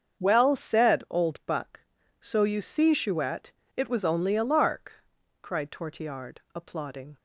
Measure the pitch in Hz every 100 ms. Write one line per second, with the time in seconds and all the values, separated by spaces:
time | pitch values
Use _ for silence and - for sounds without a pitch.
0 | _ _ 185 226 262 277 - 220 233 160
1 | - 170 165 147 - 147 - - _ _
2 | _ _ - 214 208 208 - - 320 302
3 | - 165 131 160 - _ _ - 269 233
4 | 170 170 185 214 233 302 226 - - -
5 | _ _ _ _ - 170 147 - 160 -
6 | 156 135 123 131 _ 170 - 165 147 135
7 | 147 147